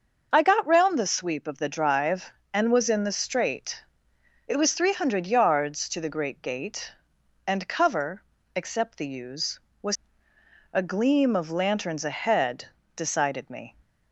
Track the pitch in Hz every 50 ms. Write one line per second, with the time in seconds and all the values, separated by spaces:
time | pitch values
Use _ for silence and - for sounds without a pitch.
0 | _ _ _ _ _ _ - 302 302 381 392 453 415 277 330 339 359 392 370 262
1 | 202 170 - - 180 175 160 143 _ 156 143 - 151 143 143 165 156 147 139 139
2 | 143 156 185 185 - - _ _ _ _ - 202 220 233 240 247 233 233 220 208
3 | 208 202 190 - - - - 254 214 151 127 - _ - - - _ _ _ _
4 | _ _ _ _ _ _ _ _ _ - 254 285 311 302 - - 339 381 392 -
5 | 359 277 214 185 175 180 233 254 220 175 156 143 147 147 147 - - - - 180
6 | 160 156 143 156 147 139 120 _ - 147 127 127 147 220 - - - - - _
7 | _ _ _ _ _ _ _ _ _ - 196 196 185 - - - 339 339 226 156
8 | 143 151 185 - _ _ _ _ _ _ _ 185 - - - 226 226 226 _ -
9 | 156 139 135 127 120 123 131 156 156 - - - _ _ _ _ - 202 202 -
10 | _ _ _ _ _ _ _ _ _ _ _ - _ _ - 185 190 170 185 196
11 | 226 269 294 285 277 254 220 185 160 156 165 175 185 196 214 208 - 180 160 147
12 | 151 151 143 - - 226 220 175 139 123 123 - - - _ _ _ _ _ -
13 | 165 - - 165 147 143 135 131 - _ 127 117 117 120 _ _ _ _ _ _
14 | _ _